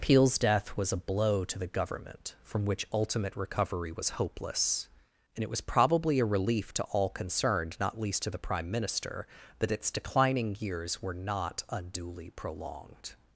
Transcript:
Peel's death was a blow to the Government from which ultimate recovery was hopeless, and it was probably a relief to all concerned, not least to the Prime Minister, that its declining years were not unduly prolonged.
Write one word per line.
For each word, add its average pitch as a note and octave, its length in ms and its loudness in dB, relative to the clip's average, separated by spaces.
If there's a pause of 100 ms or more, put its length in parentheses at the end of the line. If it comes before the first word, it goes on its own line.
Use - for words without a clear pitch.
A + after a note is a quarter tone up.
Peel's C3 380 8
death G#2 360 2
was G2 160 0
a G2 60 0
blow G2 480 2
to - 140 -6
the F#2 80 -4
Government - 760 -4
from G#2 240 -2
which G2+ 260 0
ultimate G#2+ 440 0
recovery F#2 560 -2
was - 260 -6
hopeless, - 720 -2 (460)
and A2+ 80 -2
it G#2+ 60 -4
was - 120 -4
probably D#3 560 4
a B2 80 4
relief G#2 480 2
to - 120 -2
all G2 240 2
concerned, F2+ 720 -2
not G2 200 -2
least G#2 240 -2
to G#2 80 -2
the G2 80 -6
Prime F2 320 -2
Minister, - 560 -4 (320)
that G#2 120 2
its - 200 -2
declining B2+ 680 2
years E2+ 440 -4
were F#2 100 -4
not F#2 560 -4
unduly F2 640 -8
prolonged. D#2+ 840 -10 (220)